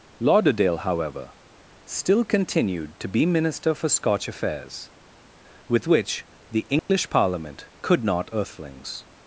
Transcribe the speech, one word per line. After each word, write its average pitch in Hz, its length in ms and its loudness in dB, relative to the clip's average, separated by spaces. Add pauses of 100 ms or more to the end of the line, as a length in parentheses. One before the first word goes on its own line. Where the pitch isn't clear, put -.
(180)
Lauderdale, 117 580 4
however, 80 560 -4 (520)
still - 380 2
continued 101 760 -2
to - 80 -8
be 113 180 2
minister 160 480 0
for 156 160 -2
Scotch - 380 0
affairs, 76 640 -6 (760)
with 117 200 2
which 135 380 0 (240)
the 110 200 -2
English 170 400 0
Parliament 90 600 -2 (120)
could 143 240 2
not 90 260 0
earthlings. 76 760 -8 (200)